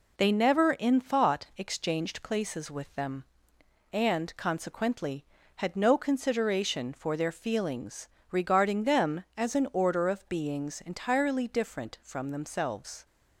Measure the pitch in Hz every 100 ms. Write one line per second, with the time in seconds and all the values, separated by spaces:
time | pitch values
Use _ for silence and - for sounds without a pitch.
0 | _ - 202 208 240 285 320 - 233 254
1 | - 277 190 143 - - 190 - - 160
2 | 170 - - 214 208 165 151 143 143 -
3 | 139 135 - _ _ _ _ _ _ 202
4 | 226 165 165 - 185 160 - - 226 247
5 | 147 139 _ _ _ - 185 196 208 294
6 | - 269 - 233 220 190 202 - 123 -
7 | 160 156 165 - 233 226 180 123 101 -
8 | - _ _ 180 175 190 202 202 220 285
9 | 160 156 - - 233 285 269 185 185 170
10 | 175 196 _ 175 147 143 147 - 165 180
11 | - 262 285 262 240 233 220 - 110 -
12 | - 139 135 143 151 - 147 101 - -
13 | - _ _ _